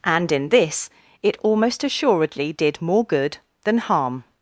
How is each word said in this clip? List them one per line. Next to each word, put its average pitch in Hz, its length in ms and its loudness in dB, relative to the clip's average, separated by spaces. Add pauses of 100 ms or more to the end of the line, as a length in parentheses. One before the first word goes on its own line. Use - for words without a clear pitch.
And 170 280 0
in 143 180 0
this 175 400 0 (320)
it 208 220 0
almost 220 400 0
assuredly 160 680 0
did 151 300 -2
more 185 240 0
good 147 340 -2 (260)
than 220 140 2
harm. 131 460 -2 (180)